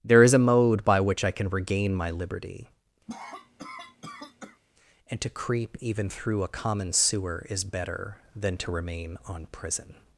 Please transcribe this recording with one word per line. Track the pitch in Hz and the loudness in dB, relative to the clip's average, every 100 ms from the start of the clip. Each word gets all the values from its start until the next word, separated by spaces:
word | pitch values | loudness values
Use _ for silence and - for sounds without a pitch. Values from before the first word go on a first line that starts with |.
There | 113 117 | 8 10
is | 123 | 10
a | 131 | 8
mode | 123 120 120 107 | 6 6 6 4
by | 104 98 | 4 4
which | 98 95 | 4 0
I | 101 | -2
can | - 98 | -2 -4
regain | 95 92 98 101 | -4 -2 0 0
my | 92 85 | 0 -2
liberty; | 82 87 92 95 95 - _ _ _ - - - 370 _ _ - 1077 1017 1017 - 1047 - _ - _ _ _ _ _ _ | -6 -6 -8 -10 -16 -20 _ _ _ -18 -16 -14 -18 _ _ -18 -16 -20 _ -16 -16 -18 _ -20 _ _ _ _ _ _
and | 113 | -8
to | - | -8
creep | - - 120 113 - | -8 -4 -4 -4 -8
even | 117 107 101 | -6 -4 -4
through | - 117 107 | -4 -2 -2
a | 92 | -4
common | - 113 104 92 | -4 -4 -2 -2
sewer | - - 104 92 85 - | 0 0 -2 -6 -8 -6
is | 98 | -8
better | 95 92 90 85 92 101 _ 107 | -6 -6 -6 -8 -10 -14 _ -6
than | 101 90 | -4 -4
to | - | -4
remain | 87 87 85 82 85 - | -4 -4 -8 -10 -12 -10
on | 85 78 | -12 -12
prison." | - 82 - - - _ | -12 -8 -8 -10 -20 _